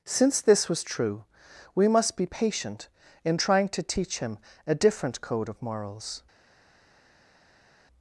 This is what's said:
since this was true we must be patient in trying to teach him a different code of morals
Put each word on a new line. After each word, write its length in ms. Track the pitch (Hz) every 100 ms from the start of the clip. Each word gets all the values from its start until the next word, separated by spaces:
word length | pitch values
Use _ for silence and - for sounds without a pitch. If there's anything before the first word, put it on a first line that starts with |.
since 360 | - - 262 -
this 260 | - 208 -
was 140 | 165
true 440 | - - 113 104 - _ - - -
we 120 | - 208
must 300 | 226 220 -
be 80 |
patient 640 | 180 - 220 - 110 101 - _ - _
in 120 | 165 170
trying 320 | - 196 196
to 140 | -
teach 360 | 175 - 180 -
him 180 | 120 104 - - -
a 80 | 151
different 460 | 214 - 139 -
code 280 | - 117 110
of 100 | 104
morals 640 | 120 110 104 104 - - _ _ _ _ _ _ _ _ _ _ _ _ _ _ _ _ _ _